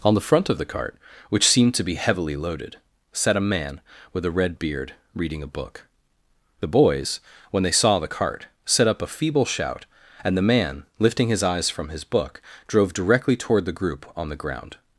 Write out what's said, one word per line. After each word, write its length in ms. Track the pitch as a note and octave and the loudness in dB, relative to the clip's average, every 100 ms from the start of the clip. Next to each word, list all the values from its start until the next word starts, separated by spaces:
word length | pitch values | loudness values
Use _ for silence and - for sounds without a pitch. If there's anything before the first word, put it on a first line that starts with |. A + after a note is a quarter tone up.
On 120 | G#2+ | 4
the 60 | G#2 | 2
front 280 | - D#3 G3+ | 4 2 2
of 80 | - | -4
the 80 | |
cart, 320 | - - - - - - - | -4 -6 -8 -12 -20 -20 -2
which 180 | G#2 - | 2 4
seemed 280 | B2+ A#2+ | 6 4
to 80 | - | 4
be 120 | F2+ | -4
heavily 400 | E2 - F#2 D#2 | -2 -2 0 -2
loaded, 420 | C#2+ E2 D#2 - - _ _ _ | -4 -6 -8 -10 -16 _ _ _
sat 260 | - - G2+ | -2 0 0
a 40 | |
man, 400 | G2+ F#2+ C#2+ C#2 _ - - | 0 -2 -4 -12 _ -20 -10
with 120 | F#2 | -6
a 60 | F2 | -2
red 260 | E2+ F2+ D#2+ | 0 -2 -2
beard, 360 | D#2+ C#2 C2 - _ | -6 -4 -8 -14 _
reading 300 | - E2 D#2 | -8 -6 -6
a 100 | C2+ | -8
book. 320 | - A1+ - - _ _ _ _ _ _ _ | -10 -10 -14 -20 _ _ _ _ _ _ _
The 80 | D#2 | 0
boys, 520 | A#2+ A#2+ C#2 C2+ - _ - - | 4 4 2 -4 -8 _ -20 -4
when 120 | G2+ | 0
they 80 | F#2 | 2
saw 280 | - A2+ G2 | 4 4 2
the 80 | D2+ | -2
cart, 400 | - E2+ - - _ | -4 -4 -4 -16 _
set 240 | - - A2 | -2 2 4
up 140 | G#2 | 2
a 60 | F2 | -6
feeble 380 | - D#3 D3 A#2+ | -4 0 2 0
shout, 380 | - C#2+ - - _ - - | -2 -4 -6 -16 _ -20 -6
and 140 | F#2 F#2 | -2 2
the 40 | |
man, 420 | G2+ B2 D#2+ C#2+ - _ | 4 4 2 -6 -16 _
lifting 280 | A2 - A#2 | 0 2 0
his 160 | G#2 | 0
eyes 260 | F#2+ F2 - | 0 0 -4
from 200 | - D2+ | -6 -10
his 160 | D#2 - | -10 -2
book, 340 | A2 D2 - - - - | -2 -2 -10 -20 -20 0
drove 280 | A2 G2 | 2 2
directly 420 | F2+ F#2 B2 - B2 | 0 2 2 2 -2
toward 300 | - G#2+ F2 | 2 0 0
the 60 | |
group 320 | D#2+ F#2+ C#2+ - - | -4 -4 -4 -12 -10
on 140 | D#2 | -8
the 100 | D2 | -8
ground. 380 | D2+ B1+ - - _ | -8 -8 -12 -20 _